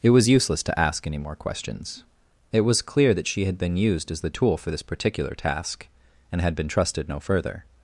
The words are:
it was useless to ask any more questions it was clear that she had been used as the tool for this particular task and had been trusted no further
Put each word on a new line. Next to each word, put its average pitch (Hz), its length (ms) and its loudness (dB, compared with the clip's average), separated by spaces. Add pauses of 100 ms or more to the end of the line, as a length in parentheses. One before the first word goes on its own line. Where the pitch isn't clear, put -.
it 117 60 8
was 120 200 8
useless 127 340 4
to - 160 -2
ask 78 260 0
any 76 120 -4
more 73 180 -8
questions - 680 -10 (480)
it 113 100 4
was 113 200 2
clear 139 320 2
that 87 140 -2
she 98 180 -2
had 92 120 -2
been 87 200 -2
used 95 340 0
as 80 100 -6
the 82 80 -4
tool 92 280 0
for - 140 -6
this 78 120 -6
particular - 520 -4
task - 540 -6 (440)
and 90 80 -2
had 85 160 0
been 78 120 -4
trusted 82 400 -2
no 71 120 -6
further - 460 -4 (180)